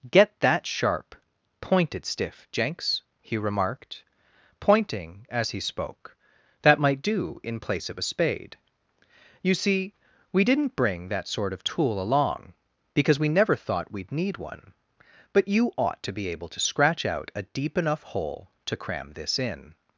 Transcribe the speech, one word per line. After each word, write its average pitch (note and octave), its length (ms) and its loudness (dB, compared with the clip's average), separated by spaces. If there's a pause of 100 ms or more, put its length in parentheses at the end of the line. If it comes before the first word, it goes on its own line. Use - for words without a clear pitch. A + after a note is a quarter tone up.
"Get - 300 6
that D3 260 2
sharp - 480 -2 (480)
pointed - 460 0
stiff, - 440 -6
Jenks," - 520 -2 (160)
he - 180 -4
remarked, G#2 680 -4 (560)
pointing G#2 720 0
as A#2 220 -2
he G2+ 80 -6
spoke, - 580 -8 (460)
"that D3 160 8
might C#3 240 0
do F#3+ 400 -4
in A#2 160 -6
place - 280 -4
of F#2 120 -10
a - 20 -8
spade. - 560 -4 (840)
You F#3 100 4
see, F#3+ 400 0 (380)
we F#3+ 120 4
didn't C4+ 320 2
bring F#2 340 0
that G2 180 -4
sort G2 260 -2
of F#2 100 -10
tool A#2 380 0
along, A#2+ 540 0 (400)
because C#3+ 240 4
we D3+ 100 0
never F3+ 260 4
thought - 360 -4
we'd G2 200 -8
need F3 260 -4
one. - 360 -12 (600)
But G3+ 140 6
you G#3 300 2
ought - 240 0
to G2+ 120 -6
be G2 160 -4
able E2+ 180 -8
to - 120 -12
scratch - 460 2
out E2 300 -2
a G2+ 80 -6
deep C#3 340 -4
enough D#3 260 -2
hole D#2+ 500 -6 (140)
to - 100 -4
cram D2 380 -8
this D#2 220 -4
in. D#2 380 -6 (220)